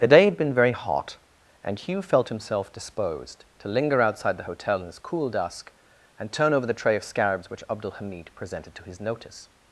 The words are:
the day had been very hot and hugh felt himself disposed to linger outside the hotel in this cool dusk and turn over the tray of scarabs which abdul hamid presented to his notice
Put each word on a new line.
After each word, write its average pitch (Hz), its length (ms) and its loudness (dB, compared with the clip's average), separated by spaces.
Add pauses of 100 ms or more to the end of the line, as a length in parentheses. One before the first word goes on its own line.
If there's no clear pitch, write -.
the 117 60 4
day 156 180 10
had 196 100 2
been 147 200 -2
very 123 160 6
hot - 480 -4 (440)
and 101 160 -6
hugh 190 240 -6
felt 131 280 2
himself 107 420 -6
disposed - 720 -8 (140)
to - 100 -12
linger 131 320 2
outside 107 380 2
the 98 100 -12
hotel 95 340 -2
in 90 60 -10
this 85 140 -16
cool 160 280 -4
dusk 98 440 -6 (480)
and 107 100 -8
turn 151 240 2
over 127 120 2
the 117 140 -2
tray 113 140 4
of 101 80 0
scarabs 98 480 0
which - 180 -12
abdul 107 300 -6
hamid 92 380 -10
presented 85 400 -10
to - 80 -16
his 90 160 -14
notice - 480 -8 (240)